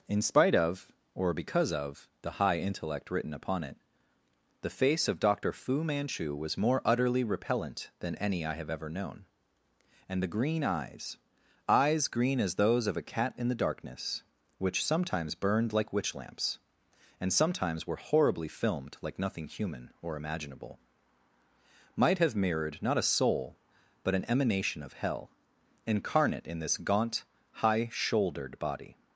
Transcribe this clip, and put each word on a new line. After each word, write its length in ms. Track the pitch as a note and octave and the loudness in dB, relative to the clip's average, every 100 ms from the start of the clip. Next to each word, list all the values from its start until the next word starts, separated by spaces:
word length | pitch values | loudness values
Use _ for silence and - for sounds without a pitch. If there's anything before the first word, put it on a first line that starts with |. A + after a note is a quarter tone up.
| - | 0
In 140 | G#2 | 0
spite 340 | - D3 F#3 | 4 6 6
of, 360 | A2 E2 F#2 - _ _ | 6 4 0 -12 _ _
or 180 | - F2+ | -2 0
because 380 | D#2+ D#2+ E3+ C#3+ | 0 0 0 2
of, 380 | D#2 C#2+ C#2+ - _ | 0 -4 -8 -20 _
the 100 | E2 | -10
high 280 | - G2 F2 | 2 2 2
intellect 520 | F#2+ F#2+ D#2+ D2 - | -2 -4 -4 -6 -4
written 220 | F2+ D#2 | -4 -4
upon 300 | D2 - F#2 | -6 -4 -4
it, 140 | C#2+ - _ _ _ _ _ _ _ _ | -4 -12 _ _ _ _ _ _ _ _
the 80 | - | -8
face 380 | - C3+ D#3+ - | 2 2 4 0
of 120 | F2+ | 4
Doctor 320 | G#2+ G2+ F#2 | 4 4 -2
Fu 320 | - - C#3 | -4 -2 0
Manchu 520 | D#3+ C#3+ C#3+ - D#2 | 0 -2 -4 -4 -4
was 220 | D2 D#2 - | -2 -4 0
more 240 | G#2+ B2+ | 2 2
utterly 380 | - A#2+ B2+ B2 | 4 4 4 2
repellent 640 | A#2 F#2 - B2 D#2 - - _ | 0 -2 0 -2 -2 -8 -16 _
than 160 | F2 | -6
any 300 | - G#2 F#2 | -2 -2 0
I 80 | D#2 | -2
have 160 | D#2 D#2 | -4 -6
ever 200 | D#2+ D#2 | -6 -4
known, 360 | F2 F#2 - F#2 _ _ _ _ _ _ _ - | -6 -6 -10 -18 _ _ _ _ _ _ _ -4
and 140 | F#2 | -2
the 60 | F2+ | 0
green 360 | G#2 C#3+ D#3+ | 0 0 0
eyes, 540 | B2+ E2+ B1 - - - _ _ _ _ - | 0 0 -4 -10 -14 -16 _ _ _ _ 4
eyes 400 | A2+ C#3+ D#3 - | 6 6 2 0
green 320 | A#2 B2+ C3+ | 0 2 2
as 160 | G2 | 0
those 320 | - G#2 A#2+ G#2+ | 4 4 4 2
of 100 | E2+ | -2
a 40 | |
cat 320 | - - B2 - | -4 -2 -2 -2
in 100 | B2 | -4
the 80 | |
darkness, 680 | A#2 F2 D2 - - - - _ _ _ _ | 2 0 0 -10 -10 -8 -8 _ _ _ _
which 240 | F#2 - | -2 0
sometimes 520 | - E3 F3 F2 D#2+ | 0 0 2 0 -2
burned 380 | D#2+ G2 A2 A#2 | -2 0 2 2
like 200 | G#2+ G#2+ | 0 0
witch 200 | G2+ - | -2 -2
lamps, 460 | C#2 B1 - - - _ _ _ _ - _ | -8 -12 -6 -6 -8 _ _ _ _ -20 _
and 120 | F#2 | -2
sometimes 560 | - D#3+ F3 F2 D#2+ - | 2 2 2 -2 -2 -4
were 80 | |
horribly 520 | D#2+ - D#3 C#3+ E2+ D#2+ | -6 2 4 4 2 -6
filmed 500 | - A2+ D#2 C2+ - | -2 0 0 -6 -6
like 160 | D#2+ - | -6 -2
nothing 300 | F#2+ - D#2 | -4 -4 -10
human 440 | - G#2 C2 B1 _ | -4 -6 -6 -12 _
or 160 | E2+ D2+ | -6 -6
imaginable, 600 | D2+ D#2+ D2 C2 A#1 - _ _ _ _ _ _ _ _ _ - - | -4 -6 -6 -12 -14 -14 _ _ _ _ _ _ _ _ _ -20 -12
might 240 | - C3 F#3 | 2 2 4
have 160 | E3 | 2
mirrored 440 | G#2 F#2+ D#2+ D#2 - | 2 2 2 -2 -2
not 160 | A2 C3+ | -2 0
a 60 | |
soul, 520 | - - B2+ D#2 B1+ - _ _ _ _ | 0 2 2 2 -4 -14 _ _ _ _
but 120 | - | 0
an 100 | F#2 - | 0 2
emanation 560 | B2 C3 F#2+ - D2+ | 2 4 2 0 -6
of 100 | D2 | -10
hell, 360 | - F#2 C2 - _ _ _ _ _ | -4 -2 -2 -8 _ _ _ _ _
incarnate 600 | - G#2 - D#3 C#3 D2+ - | -2 -2 2 2 2 0 -6
in 120 | E2 | -6
this 180 | D#2 - | -4 -4
gaunt, 460 | F2 G2+ A#2 - - _ _ | 0 0 0 -4 -10 _ _
high 340 | - A2 A2 A#2 | 0 2 2 -2
shouldered 680 | - - A2+ F#2+ D2 C2 - | -4 0 2 0 -2 -8 -4
body. 360 | D#2 C#2 - - _ | -4 -4 -10 -20 _